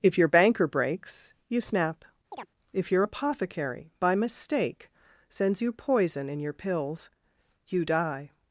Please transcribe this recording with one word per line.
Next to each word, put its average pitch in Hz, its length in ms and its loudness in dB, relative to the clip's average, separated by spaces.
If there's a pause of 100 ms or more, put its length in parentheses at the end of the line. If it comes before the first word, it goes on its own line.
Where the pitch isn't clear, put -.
If 190 140 6
your 175 100 6
banker 180 380 6
breaks, - 680 -6 (120)
you 240 140 -2
snap; 165 440 -2 (680)
if 190 180 -2
your 190 100 4
apothecary 185 1000 -4
by 185 160 4
mistake - 760 -4 (380)
sends 196 320 -2
you 233 100 -2
poison 180 580 0
in 147 120 -6
your 147 140 -6
pills, 165 540 -6 (600)
you 180 160 0
die. 156 480 -2 (180)